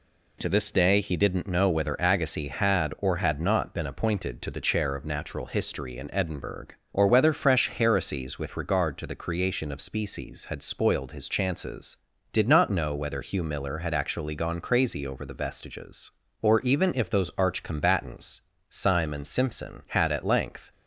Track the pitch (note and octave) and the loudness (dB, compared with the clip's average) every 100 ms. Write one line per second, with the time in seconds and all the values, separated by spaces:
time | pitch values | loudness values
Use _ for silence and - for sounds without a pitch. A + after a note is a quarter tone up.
0 | _ _ _ - F2 G2 - G2 F2+ G#2 | _ _ _ -6 0 4 4 4 4 4
1 | - F2+ G2+ F2+ G2 F2 F#2+ D#2+ D2 - | 2 2 2 2 0 2 2 2 0 0
2 | F2 F#2+ D#2+ - C#2 - G2+ F#2+ D2+ - | 0 2 0 -2 -4 -2 0 2 0 -2
3 | G2 E2+ F2 D2 E2+ G#2+ - F2 C#2+ - | -2 0 0 0 2 2 0 -4 -6 -2
4 | A2 G#2 C#2+ B1 - C#2+ - F2+ D2 C#2 | -2 0 -4 -6 -6 -4 0 0 0 -2
5 | D2 D2 D2 - B1+ G#2+ - - C2+ B1 | -4 -4 -4 -8 -2 -2 -2 -4 -6 -8
6 | C2+ G2 E2+ D2 A1 G1+ - - _ - | -4 -4 -2 -4 -6 -8 -12 -18 _ 2
7 | G2+ A#2+ D3+ C#3+ C#3 B2+ - - A#2 G#2 | 6 6 4 2 2 2 0 2 2 4
8 | - C#2 B1+ - D#2 - D2+ F#2+ E2 D#2 | 0 -4 -6 -6 -6 -4 0 2 2 -2
9 | C#2+ - - F2 F#2 - D2 C#2+ - A2 | -8 -6 -4 0 0 0 -4 -2 -2 -2
10 | G#2 - A1+ - - D2+ - - A2 D#2+ | -2 -2 -4 -6 -6 -2 -2 2 2 2
11 | C2+ D2 - - F#2+ F2+ B1+ A1 - - | -2 -6 -4 0 0 0 -4 -6 -8 -10
12 | _ _ _ A2 G#2+ D#3 - F#2 D#2 D2 | _ _ _ 0 4 4 4 2 0 -2
13 | D2 C#2 - G2 D#2+ D2+ C#2 D#2 E2+ D2+ | -4 -4 -4 -2 -2 -2 -4 -4 -2 -2
14 | C#2+ - D2+ D2+ E2 E2+ - B2 B2+ D2 | -2 -4 -4 -2 -2 -2 0 2 2 -2
15 | C2+ C2+ C#2 C#2 C#2 - C2+ - G1+ - | -4 -6 -8 -4 -4 -4 -6 -12 -10 -8
16 | - _ _ _ A2 A2 B2+ C#3 F#3 - | -8 _ _ _ 2 4 4 2 2 0
17 | A2 G2+ F2+ - F#2 - - D#2 F2 F#2+ | 0 0 0 0 0 0 -4 0 2 2
18 | B1+ A#1 - - _ _ _ - G2+ F2 | -2 -8 -8 -8 _ _ _ 0 2 4
19 | D#2+ D2 C#2+ - C3 - G#1 G#1 - G2 | 2 -2 -2 0 2 0 -4 -12 -4 0
20 | E2 D2+ F#2+ A#2 C2 - - _ | 2 0 0 0 0 -10 -20 _